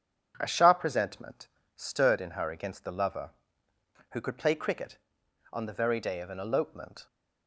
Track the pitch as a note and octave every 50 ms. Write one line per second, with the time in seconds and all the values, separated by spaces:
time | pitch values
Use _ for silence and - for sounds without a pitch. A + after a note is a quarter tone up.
0 | _ _ _ _ _ _ _ - - - - - F3 F3 F3+ F3 - D#3 B2+ A#2
1 | G2+ F#2+ - - - - - _ - _ _ _ _ _ _ - - - - -
2 | C#3 B2+ A2 F#2+ F#2 E2+ E2 G2 E2+ D#2+ E2 E2 - G2 F#2 - _ G2 F2+ F#2
3 | G2 F#2+ - D2+ D2 - _ _ _ _ _ _ _ _ _ _ _ _ _ -
4 | - _ - - - - B2 - - D#3 D#3+ D#3 - - F#3 - - - - _
5 | _ _ _ _ _ _ _ _ _ - - A#2 A2+ G#2+ G2+ A#2 A#2 A#2+ A#2 A#2
6 | G#2+ G#2 F#2 F2 F2+ F2+ F#2+ F#2+ G2 A2 B2 D3 D#3 - - - - - G#2 -
7 | - _ _ _ _ _ _ _ _